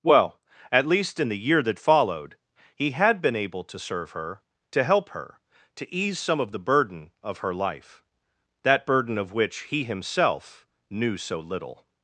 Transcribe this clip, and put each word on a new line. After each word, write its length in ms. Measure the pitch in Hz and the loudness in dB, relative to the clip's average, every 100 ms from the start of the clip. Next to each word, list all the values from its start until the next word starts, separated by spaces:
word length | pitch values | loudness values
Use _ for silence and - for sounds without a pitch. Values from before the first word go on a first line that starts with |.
Well! 360 | 165 143 90 _ _ - - | 8 6 6 _ _ -20 2
at 160 | 127 143 | 2 4
least 320 | 190 190 - | 0 0 -2
in 100 | 131 | -2
the 80 | 104 | -2
year 240 | 117 160 | 2 2
that 140 | 113 101 | 2 0
followed, 580 | - 156 113 82 73 - _ _ - | 4 4 4 -2 -8 -18 _ _ -20
he 160 | _ 143 | _ -4
had 300 | 131 208 208 | 2 2 2
been 140 | 151 | 0
able 280 | 117 101 92 | -2 -4 -8
to 120 | 87 90 | -10 -12
serve 340 | - 90 82 | -8 -8 -6
her, 300 | 85 80 95 _ _ _ | -8 -10 -12 _ _ _
to 120 | 139 | -2
help 260 | 131 202 - | 2 2 0
her, 300 | - 65 - _ _ _ | -14 -14 -20 _ _ _
to 180 | - 131 | -16 -8
ease 240 | 180 202 185 | -4 -4 -4
some 220 | - 156 | -2 -2
of 140 | 113 | -2
the 80 | 104 | -4
burden 500 | 90 143 117 87 78 _ | 2 2 2 -6 -16 _
of 160 | 107 95 | -10 -6
her 140 | 98 | -6
life, 480 | 90 95 73 - - _ _ _ _ _ _ | -2 -4 -4 -16 -20 _ _ _ _ _ _
that 240 | 135 135 - | 0 2 2
burden 320 | 131 117 107 | 0 0 -4
of 140 | 95 | -2
which 300 | 110 107 - | 0 -2 -2
he 220 | - 151 | -8 -6
himself 800 | 117 98 - - 151 71 - - _ _ _ | -4 -6 -4 2 2 0 -8 -20 _ _ _
knew 280 | 101 117 98 | -4 -2 -4
so 220 | - 85 | -6 -8
little. 460 | 82 90 69 - _ _ | -6 -8 -8 -16 _ _